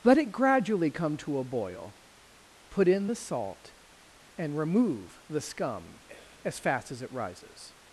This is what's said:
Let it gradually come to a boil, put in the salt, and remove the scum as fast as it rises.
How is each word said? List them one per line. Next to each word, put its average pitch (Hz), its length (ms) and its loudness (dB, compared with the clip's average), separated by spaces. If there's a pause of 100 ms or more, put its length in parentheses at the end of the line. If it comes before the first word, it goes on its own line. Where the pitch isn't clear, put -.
Let 254 140 10
it 285 140 2
gradually 220 580 2
come 151 280 -2
to 143 200 -4
a 131 60 -2
boil, 101 520 -6 (720)
put 190 180 2
in 196 220 2
the 233 100 -2
salt, 104 560 -8 (640)
and 151 200 -4
remove 156 720 0
the 151 120 -2
scum 101 600 -8 (440)
as - 140 -6
fast 135 340 -2
as 120 100 -10
it 123 80 -10
rises. - 640 -10 (180)